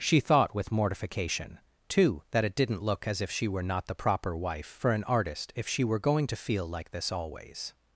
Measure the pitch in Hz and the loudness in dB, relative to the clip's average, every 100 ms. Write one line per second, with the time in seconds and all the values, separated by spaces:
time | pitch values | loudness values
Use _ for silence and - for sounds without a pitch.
0 | - 156 - 147 113 104 - 107 104 92 | 4 2 6 4 4 0 0 2 2 0
1 | 92 - 87 - - 85 _ _ _ - | -6 -4 -4 -4 -8 -14 _ _ _ 4
2 | 175 80 _ 117 107 117 131 98 107 98 | 4 2 _ 0 2 0 0 0 0 -2
3 | - 101 98 - 110 95 90 92 - 95 | -2 -4 -4 -2 -2 0 0 -2 -4 -2
4 | 117 95 95 82 87 78 - - 127 107 | 0 0 -2 -4 -4 -6 -10 0 2 2
5 | 101 120 85 73 - - - - 120 110 | 2 0 0 -6 -10 -8 -4 0 0 2
6 | 143 151 143 107 - 104 85 85 - 87 | 2 2 0 -4 -2 -2 -2 -6 -6 -6
7 | - 90 80 73 - 69 - _ _ | -4 -4 -6 -10 -14 -12 -12 _ _